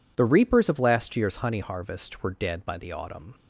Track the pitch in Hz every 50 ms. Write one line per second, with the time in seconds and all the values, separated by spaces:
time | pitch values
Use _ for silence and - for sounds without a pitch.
0 | _ _ _ - 123 113 139 202 247 - 247 240 214 - 160 131 123 120 120 117
1 | - - - 120 107 98 - - - 120 113 101 92 - 95 90 90 92 85 -
2 | - - - - - 95 90 _ 104 90 85 85 - - 87 82 87 87 82 76
3 | 80 85 87 90 78 98 131 _ _